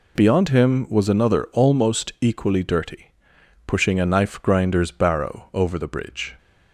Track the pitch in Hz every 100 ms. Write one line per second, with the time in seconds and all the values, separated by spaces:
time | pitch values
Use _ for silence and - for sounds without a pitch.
0 | _ - 107 147 196 131 127 131 123 110
1 | 101 101 117 92 - - 135 143 113 113
2 | - - 120 110 104 95 87 85 - -
3 | - _ _ _ _ _ - 95 - 92
4 | 90 92 98 - - 95 92 90 85 -
5 | 90 78 69 - - 98 90 85 76 -
6 | - - - - _ _ _